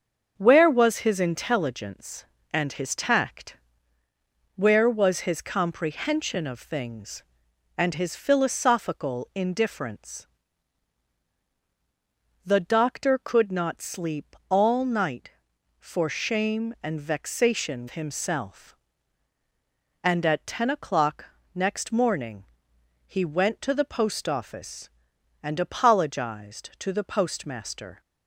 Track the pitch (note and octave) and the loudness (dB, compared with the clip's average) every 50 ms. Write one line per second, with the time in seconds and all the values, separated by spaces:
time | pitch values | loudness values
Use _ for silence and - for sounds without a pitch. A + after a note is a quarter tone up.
0 | _ _ _ _ _ _ _ _ F#3+ A3+ C4+ D#4 E4+ E4 C4 A#3+ A#3 A#3 G#3+ - | _ _ _ _ _ _ _ _ 6 8 10 10 8 8 6 6 4 4 2 0
1 | - A3+ G#3 F#3 F3+ E3+ E3 - - - B3 G#3 E3 C3 B2 - G#2+ G2+ G2 _ | 0 0 0 2 0 0 0 -4 -2 -2 0 0 0 -2 -4 -6 -10 -10 -10 _
2 | - - - - - _ _ _ _ _ - D#3 D3 C#3 - - C#3 - - - | -16 -16 -16 -16 -18 _ _ _ _ _ -4 -2 -2 -2 -4 -6 -6 -6 -6 -6
3 | - - A#3+ G3 C3+ - _ - - - - _ _ _ _ _ _ _ _ _ | 0 2 2 2 2 -2 _ -20 -20 -20 -20 _ _ _ _ _ _ _ _ _
4 | _ _ _ _ _ _ _ _ _ _ _ - F#3+ G#3+ G#3 G#3+ A3+ A#3+ A#3 G#3+ | _ _ _ _ _ _ _ _ _ _ _ 0 4 4 6 6 4 2 2 4
5 | G3+ F#3 F3+ - - F#3 E3 - - - - G3+ F3+ F3 - - F3 D#3 - - | 2 2 2 0 -2 -4 -4 -4 -6 -4 -2 0 0 0 -2 -4 -6 -6 -6 -4
6 | - D4 D4+ D#4 D4+ - - F#3+ D#3 C#3 B2 - - _ E3 C#3+ B2 A#2 A#2 A2 | -2 -2 -2 -2 -2 -4 -4 -4 -4 -4 -8 -10 -10 _ -6 -6 -6 -6 -10 -14
7 | G2+ - - - _ _ _ _ _ _ _ _ _ _ _ - E3+ F3+ - D3+ | -14 -14 -16 -18 _ _ _ _ _ _ _ _ _ _ _ -2 -2 0 0 -2
8 | F3+ E3+ - - - - C#4 C#4 C4 B3+ - - - B3+ A#3+ A3+ - - E3 _ | -4 -6 -6 -8 2 2 4 4 4 0 -2 0 2 2 2 2 0 -6 -6 _
9 | - C#3 B2+ B2 B2 _ _ G3 F#3 F#3 F3+ G#3+ A3+ G#3+ - - C#3+ A#2 G#2 - | -6 -6 -4 -6 -8 _ _ -6 -4 -4 0 -2 -2 -2 -2 -8 -8 -8 -8 -12
10 | _ - - - - _ _ _ _ _ _ _ _ _ _ _ _ _ _ _ | _ -16 -16 -16 -18 _ _ _ _ _ _ _ _ _ _ _ _ _ _ _
11 | _ _ _ _ _ _ _ _ _ _ _ _ _ _ _ _ _ _ _ _ | _ _ _ _ _ _ _ _ _ _ _ _ _ _ _ _ _ _ _ _
12 | _ _ _ _ _ _ _ _ _ F3+ G3+ G3 F3 _ A3+ A3 A#3 B3+ _ - | _ _ _ _ _ _ _ _ _ 2 2 2 4 _ 4 4 4 2 _ 0
13 | - C#4 C4 B3+ _ - - A#3 A3 G3 F#3 F3+ F3 E3 - _ - - - G3 | 2 2 2 2 _ 2 2 2 2 4 0 -2 -2 -2 -4 _ -12 -12 -8 -6
14 | E3+ E3 D#3 D3 - _ - - _ _ F#3+ G3 G#3 A3+ A#3+ B3+ C4 B3+ A#3 G#3+ | -4 -4 -4 -4 -8 _ -20 -20 _ _ 4 4 6 4 4 2 0 0 0 0
15 | F#3+ D3+ B2 - _ - _ _ _ _ _ _ _ _ _ _ _ - - F#3 | 0 -2 -2 -8 _ -20 _ _ _ _ _ _ _ _ _ _ _ -6 -2 -2
16 | E3 D3+ - - - - A#3 G#3+ G#3+ G#3+ G#3+ A3 A3+ A3+ A#3 _ - D#3 D#3+ D3+ | -2 -2 -2 -4 -4 -2 0 0 0 0 -2 -2 -4 -6 -8 _ -6 -6 -6 -6
17 | D3 D#3 D#3 C#3+ - - - - B3 A#3+ A3+ - - - C#3 A#2+ A#2+ B2 - E3+ | -4 -4 -4 -4 -4 -10 0 2 2 2 2 0 -4 -6 -6 -8 -10 -10 -8 -8
18 | D#3 D3 - - - - E3+ C#3 A2 F#2+ _ - - - _ _ _ _ _ _ | -8 -6 -8 -6 -4 -4 -2 -4 -4 -6 _ -20 -20 -20 _ _ _ _ _ _
19 | _ _ _ _ _ _ _ _ _ _ _ _ _ _ _ _ _ _ _ _ | _ _ _ _ _ _ _ _ _ _ _ _ _ _ _ _ _ _ _ _
20 | - F3+ F3 F3 E3 D#3+ D#3 - _ - - - A#3 B3 D4 - - - F#3+ E3 | -2 0 0 2 2 2 0 0 _ -12 -6 -4 -2 -2 -4 -6 -6 -2 2 2
21 | D3 D3+ - - - - _ _ _ _ _ F3+ F#3 G3+ _ - - - A3+ A3+ | 2 2 0 -8 -20 -20 _ _ _ _ _ 0 0 0 _ -4 -8 -4 0 2
22 | B3 A#3+ G3+ D3 A#2+ A2+ G#2+ G2 - _ _ _ _ _ _ _ _ _ _ _ | 2 2 0 -2 -4 -8 -12 -16 -20 _ _ _ _ _ _ _ _ _ _ _
23 | _ _ - F#3+ F3+ D#3 D3 F3+ F#3 G#3+ - _ - C4 C#4 C4+ C#4+ _ - - | _ _ -2 -2 -2 0 2 2 2 2 0 _ -4 -2 0 0 -2 _ 0 -2
24 | A3 G#3+ - - - E3 D3 B2 A2 - - F#2+ - - - - - _ _ _ | 0 0 -2 -4 -4 -4 -4 -4 -6 -8 -14 -14 -14 -14 -16 -16 -18 _ _ _
25 | _ _ _ _ _ _ _ _ - D3+ D#3 D3+ F3+ _ - - - A#3+ A3+ G3 | _ _ _ _ _ _ _ _ -8 -6 -4 -4 -4 _ -2 4 6 6 6 6
26 | E3 D3 - C#3+ B2 A#2 A2 G#2 G#2 G#2 G#2 - - - - _ - - F2+ G#2 | 4 0 -2 -6 -6 -6 -6 -10 -14 -16 -16 -16 -18 -18 -18 _ -8 -4 -4 -4
27 | G2 - - G#3+ F#3 D#3+ - - - D3+ C3 A#2 E2+ - - - A2 F#2 - - | -6 -2 0 0 0 0 -2 -10 -10 -10 -10 -10 -10 -12 -12 -12 -12 -16 -16 -20
28 | _ _ _ _ _ | _ _ _ _ _